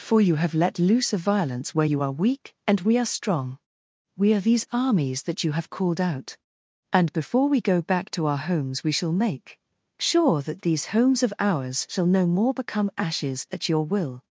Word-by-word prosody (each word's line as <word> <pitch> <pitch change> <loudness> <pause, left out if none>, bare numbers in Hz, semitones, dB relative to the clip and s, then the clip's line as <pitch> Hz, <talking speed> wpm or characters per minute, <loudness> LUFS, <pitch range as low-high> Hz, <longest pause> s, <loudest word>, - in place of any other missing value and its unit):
For 225 - +3
you 185 -6 +4
have 165 +1 -1
let 170 +3 +1
loose 215 +8 +3
a - - +2
violence 170 -10 -1
where 155 -1 +2
you 145 -2 +1
are 135 -1 -1
weak 225 - -2
and 205 -3 +2
we 225 +5 +3
are 245 - +1
strong. 140 - -3 0.6
We 205 +2 +4
are 205 - +2
these 230 +3 +2
armies 185 - 0
that 170 0 -3
you 160 - 0
have 165 +1 -4
called 180 -1 -2
out. 165 -8 -3 0.5
And 175 -5 +3
before 245 - +1
we 275 -5 +2
go 180 -4 +2
back 185 +4 -2
to 165 -4 -2
our 145 +3 -2
homes 140 -5 -2
we 155 -1 0
shall 160 +2 0
make 220 +7 -3 0.4
sure 310 - +3
that 155 +6 -8
these 160 -4 -1
homes 250 +4 +3
of 235 -5 +1
ours 140 -11 -1
shall 180 -2 0
no 185 0 +4
more 210 +10 +2
become 210 -5 -2
ashes 140 -5 -3
at - - -4
your 155 -1 +1
will. 150 -9 -3
175 Hz, 205 wpm, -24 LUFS, 155-210 Hz, 0.6 s, you